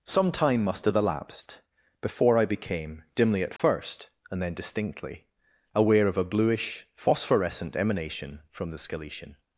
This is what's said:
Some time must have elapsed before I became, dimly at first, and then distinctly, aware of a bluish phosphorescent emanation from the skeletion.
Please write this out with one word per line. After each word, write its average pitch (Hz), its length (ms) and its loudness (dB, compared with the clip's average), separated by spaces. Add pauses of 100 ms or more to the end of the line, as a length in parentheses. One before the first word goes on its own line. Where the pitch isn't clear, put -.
Some 190 260 2
time 127 320 2
must 95 220 -2
have 101 100 2
elapsed - 680 -4 (400)
before 120 360 4
I 113 80 4
became, 80 580 -6 (100)
dimly 110 300 4
at - 100 -4
first, - 560 -2 (220)
and 90 100 -4
then 87 140 -4
distinctly, 82 720 -6 (480)
aware 107 320 6
of 92 100 0
a 92 60 2
bluish 107 720 0
phosphorescent 95 800 0
emanation 80 720 -4
from 85 220 -8
the 78 80 -6
skeletion. 76 600 -8 (200)